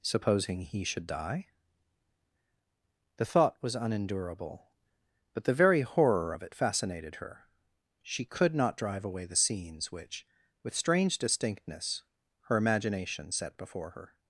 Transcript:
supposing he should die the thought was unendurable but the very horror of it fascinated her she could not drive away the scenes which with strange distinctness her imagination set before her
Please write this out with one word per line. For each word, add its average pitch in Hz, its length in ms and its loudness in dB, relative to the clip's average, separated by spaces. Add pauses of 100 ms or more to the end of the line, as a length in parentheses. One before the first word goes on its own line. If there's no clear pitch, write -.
supposing 98 580 0
he 95 220 -6
should 87 220 -6
die 82 420 -6 (1700)
the 117 80 0
thought 160 360 4
was 120 140 -2
unendurable 95 960 -4 (640)
but 113 80 -4
the 127 100 2
very 175 280 6
horror 107 520 4
of 80 100 -8
it 95 140 -14
fascinated 90 600 -2
her - 320 -14 (540)
she - 220 -6
could 165 320 2
not 127 220 2
drive 98 260 -4
away 92 220 -6
the 90 100 -12
scenes 85 560 -2
which - 340 -12 (380)
with - 100 -8
strange 180 440 2
distinctness - 840 -4 (400)
her - 120 2
imagination 107 760 0
set - 260 -6
before 82 340 -10
her - 280 -18 (120)